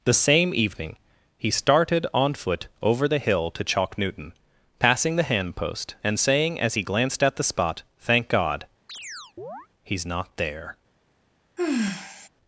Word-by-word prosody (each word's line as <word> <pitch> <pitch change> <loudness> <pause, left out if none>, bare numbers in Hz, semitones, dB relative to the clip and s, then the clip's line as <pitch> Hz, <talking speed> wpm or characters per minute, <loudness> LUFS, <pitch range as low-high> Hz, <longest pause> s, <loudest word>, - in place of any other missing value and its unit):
The 125 - +3
same 165 +8 +7
evening 95 -8 -2 0.4
he 110 - -2
started 165 +7 +3
on 140 +3 +2
foot - - -5
over 125 +6 +2
the 150 0 0
hill 85 -9 0
to - - -6
Chalk 95 +2 -1
Newton, 85 -4 -5 0.5
passing 125 +7 +4
the 170 -3 0
hand 95 - -1
post, - - -6
and 105 0 0
saying 155 +5 +3
as 115 -1 0
he 110 - +1
glanced 115 +10 -1
at 135 -1 +3
the - - -3
spot, - - +1 0.2
'Thank 120 0 +2
God: - - 0 1.2
he's 90 -4 -4
not 90 +1 -6
there!' - - -6
120 Hz, 145 wpm, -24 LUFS, 95-145 Hz, 1.2 s, same